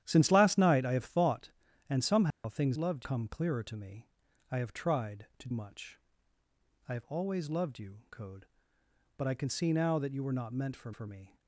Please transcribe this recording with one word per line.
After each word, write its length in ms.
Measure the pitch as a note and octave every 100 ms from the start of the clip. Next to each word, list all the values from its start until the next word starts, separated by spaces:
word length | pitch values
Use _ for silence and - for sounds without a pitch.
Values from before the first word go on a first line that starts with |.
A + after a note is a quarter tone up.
"Since 260 | - E3 D3
last 260 | F#3+ G#3 -
night 280 | F#3 C#3
I 80 | B2+
have 120 | B2+
thought, 460 | - F3 E3+ A2+ - _ _ _ _
and 140 | C3+
somehow 460 | - G#3+ E3+ - A2+
things 280 | - C#3+ B2+
loved 300 | E3+ D3
come 260 | - B2+ A2+
clearer 340 | - E3 B2+
to 140 | G#2+ A2
me. 320 | G2 G#2 - _ _ _ _
I 80 | C3
have 140 | A#2+
tried 540 | - E3+ C#3+ A2 G#2 - _
to 100 | B2
much. 480 | A#2+ G2+ - - - _ _ _ _ _ _ _ _ -
I 60 |
have 120 | B2 -
always 400 | D#3+ G3 F#3+ D3
loved 300 | D#3+ F3 B2
you, 220 | G2 G#2 _
Code, 360 | - G2+ G2 - _ _ _ _ _ _ -
but 100 | C3
I 60 |
can 160 | B2+ C#3
see 240 | - E3
now 260 | D#3+ E3 D#3+
that 120 | C#3
you 120 | C3+
were 80 | C3+
not 220 | B2+ A#2
meant 220 | B2 C3+ -
for 160 | A#2+
for 160 | G#2
me. 300 | G#2+ G2 F#2+ _